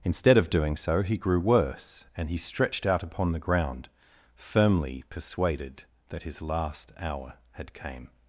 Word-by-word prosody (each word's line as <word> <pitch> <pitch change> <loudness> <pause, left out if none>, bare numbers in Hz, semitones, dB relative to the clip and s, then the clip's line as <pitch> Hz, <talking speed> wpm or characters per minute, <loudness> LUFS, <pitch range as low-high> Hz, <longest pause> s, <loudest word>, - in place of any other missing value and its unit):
Instead 120 +8 +7
of 85 -7 +4
doing 75 -2 0
so, 80 +5 0
he 105 +2 -2
grew 90 -2 0
worse, 105 - +1
and 85 -2 -6
he 85 - -4
stretched 85 - +3
out - - +1
upon 85 +1 -3
the 80 - -5
ground, 80 -9 -2 0.5
firmly 80 - +1
persuaded 75 -7 -4 0.2
that - - -11
his - - -11
last 80 -1 -5
hour 70 -5 -8 0.2
had - - -14
came. 65 -3 -13
80 Hz, 160 wpm, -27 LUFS, 75-90 Hz, 0.5 s, Instead